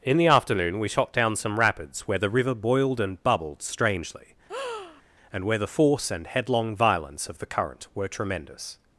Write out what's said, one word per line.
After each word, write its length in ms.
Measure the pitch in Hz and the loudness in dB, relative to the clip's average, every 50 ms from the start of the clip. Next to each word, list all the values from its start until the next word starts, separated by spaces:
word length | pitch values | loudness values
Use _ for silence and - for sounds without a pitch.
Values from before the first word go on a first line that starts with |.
| - | 2
In 140 | 127 139 | 2 2
the 80 | 170 170 | 4 6
afternoon 540 | 165 147 127 - - 113 95 87 85 90 107 | 8 8 6 6 4 0 0 0 0 0 -2
we 80 | 110 | -4
shot 260 | 101 - - 123 - - | -2 0 -2 -2 0 0
down 220 | 123 117 113 107 | 2 2 2 0
some 240 | - - 110 104 110 | -2 -4 -4 0 4
rapids 480 | 117 107 - - 80 71 - - - | 4 2 2 0 -10 -12 -12 -10 -4
where 100 | - 101 | -2 -2
the 120 | 92 101 101 | 0 0 2
river 260 | 104 127 123 135 127 | 2 0 0 0 -2
boiled 440 | 110 101 113 127 135 135 131 131 117 | -2 0 0 2 2 2 0 0 -2
and 220 | 104 95 95 - | -2 -4 -4 -2
bubbled 400 | _ 127 117 90 80 76 71 _ | _ 2 2 2 0 -8 -10 _
strangely, 720 | - - - - 123 107 98 90 78 - - - - _ _ _ _ _ 403 508 554 494 466 427 381 339 311 285 _ _ _ _ - _ | -10 -12 -2 0 0 2 2 0 -4 -8 -12 -16 -20 _ _ _ _ _ -12 -10 -10 -8 -10 -10 -12 -16 -20 -20 _ _ _ _ -18 _
and 120 | - 98 92 | -8 -4 0
where 140 | 107 110 107 | 0 0 0
the 80 | 104 | 0
force 460 | - - - 156 143 147 - - - | -2 2 4 4 4 4 2 -2 -6
and 160 | 101 85 82 - | -6 -8 -8 -4
headlong 480 | - 131 117 - 127 117 113 113 107 | -4 -4 0 0 0 0 0 -2 0
violence 520 | 101 117 110 95 85 76 69 71 76 - - | 2 4 4 4 2 -2 -8 -10 -12 -10 -12
of 120 | 85 - | -10 -12
the 60 | - | -10
current 420 | - - - 92 73 64 - - - _ | -6 -4 -4 -4 -4 -6 -14 -18 -12 _
were 120 | 104 98 95 | -6 -6 -6
tremendous. 680 | - - 107 98 95 82 71 - 69 - - - - _ _ _ _ | -6 -6 -4 -4 -4 -6 -8 -12 -16 -16 -16 -16 -16 _ _ _ _